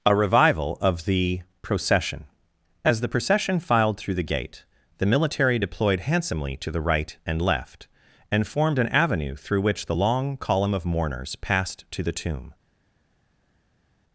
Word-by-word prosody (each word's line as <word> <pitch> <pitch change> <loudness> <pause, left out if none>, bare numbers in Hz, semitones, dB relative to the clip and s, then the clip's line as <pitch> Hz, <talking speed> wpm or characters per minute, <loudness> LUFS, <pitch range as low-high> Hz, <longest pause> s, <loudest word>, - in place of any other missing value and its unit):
A 105 - +6
revival 105 -1 +4
OF 85 -4 +1
THE 90 -2 0 0.2
PROCESSION 75 +1 0 0.6
As 115 -2 +3
the 120 - 0
procession 190 - +1
filed 110 -8 +2
through 95 - -4
the 90 - -1
gate, 70 -6 -5 0.3
the - - -1
military 135 +1 +3
deployed 95 -1 0
handsomely 130 - -2
to - - -6
the 85 - -3
right 75 -1 -1
and 80 0 -2
left 95 - -2 0.4
and 105 0 +2
formed 150 +4 +1
an 120 - +3
avenue 85 - +2
through 100 +7 -2
which 105 0 -1
the 85 - -2
long 130 +9 0
column 100 -3 0
of 95 - -4
mourners 80 -7 -3
passed 95 -2 -2
to - - -4
the - - -2
tomb. 75 -8 -7
95 Hz, 155 wpm, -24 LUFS, 85-120 Hz, 0.6 s, A